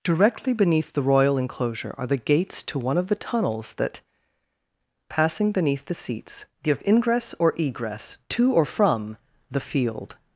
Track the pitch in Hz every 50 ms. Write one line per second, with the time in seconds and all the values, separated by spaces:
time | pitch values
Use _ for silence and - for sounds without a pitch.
0 | _ 180 165 160 196 233 233 - - 262 247 220 202 175 165 156 156 - _ 147
1 | 131 135 135 135 135 139 139 135 127 127 - - 127 120 117 - - 110 - -
2 | 127 120 139 127 - - 147 151 190 - - - - - - 139 120 123 139 175
3 | 185 190 214 - - - - 233 190 120 110 110 110 - - - 120 - - -
4 | _ _ _ _ _ _ _ _ _ _ _ _ _ _ _ _ _ _ _ _
5 | _ _ - - 156 160 - - 208 214 202 190 170 143 139 139 _ - 175 -
6 | - - 117 - - - - - - _ _ _ - 147 143 - - 196 208 233
7 | 226 233 233 240 - - - _ 170 165 - - 160 139 117 - 117 110 104 107
8 | - - - - _ _ - - 240 262 247 170 151 - - - 208 175 127 110
9 | 107 107 110 _ _ _ _ _ _ _ 123 139 - - - 139 123 117 - -
10 | 98 - - _ _ _ _